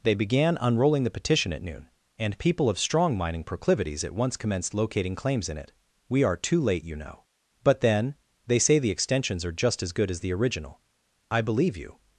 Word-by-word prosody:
They 110 - +3
began 135 +11 +2
unrolling 130 +4 +3
the 115 - -1
petition 150 - +1
at 75 - -8
noon, - - -12 0.3
and 105 -2 -3
people 170 -8 +2
of 100 - -2
strong 160 - +2
mining 85 -2 -4
proclivities 75 -1 -1
at - - -8
once 125 +1 -1
commenced 95 -5 -3
locating 105 -3 -2
claims 120 -2 -2
in 75 - -7
it. 75 - -14 0.4
We 135 +3 +3
are - - +1
too 170 -1 +1
late, 90 - 0
you 80 -2 -10
know. 75 -1 -14 0.4
But 140 -1 +4
then 120 +4 +2 0.3
they 120 -1 +3
say 150 +6 +6
the 115 -7 0
extensions 105 -6 -1
are 85 - -5
just 110 +5 0
as 90 - -5
good 100 +1 -1
as 90 -1 -6
the 90 -1 -3
original. 110 - -3 0.5
I 115 +1 +2
believe 115 -1 0
you. - - -15
110 Hz, 205 wpm, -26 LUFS, 90-130 Hz, 0.5 s, say